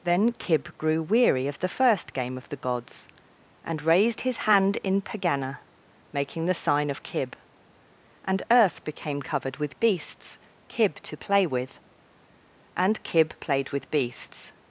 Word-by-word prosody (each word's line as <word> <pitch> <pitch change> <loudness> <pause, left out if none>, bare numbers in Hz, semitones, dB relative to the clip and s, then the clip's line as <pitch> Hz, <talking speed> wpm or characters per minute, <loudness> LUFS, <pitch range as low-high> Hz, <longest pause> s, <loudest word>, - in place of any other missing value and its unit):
Then 180 +7 +3
Kib 160 -10 -1
grew 155 +1 +1
weary 170 - +3
of 140 0 -5
the 185 - 0
first 230 -1 +2
game 130 0 -3
of 130 - -12
the 145 - -5
gods, 125 -2 -4 0.6
and 160 -2 -4
raised 185 +9 +4
his 255 -2 -1
hand 200 -1 +4
in 195 0 +1
Pegana, 140 - -2 0.5
making 140 +3 -2
the 185 - +3
sign 145 -3 +1
of 140 - -5
Kib, - - -4 0.9
and 190 0 0
Earth 230 -6 +5
became 150 -1 -5
covered 135 0 -3
with 150 -2 -4
beasts 205 -9 0 0.3
Kib 215 -8 +1
to 150 - -7
play 200 +2 +3
with. 130 -4 -4 1.0
And 190 +4 +2
Kib 160 -2 +2
played 135 -1 -1
with 140 - -4
beasts. 130 -5 -2
160 Hz, 150 wpm, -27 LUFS, 140-195 Hz, 1.0 s, Earth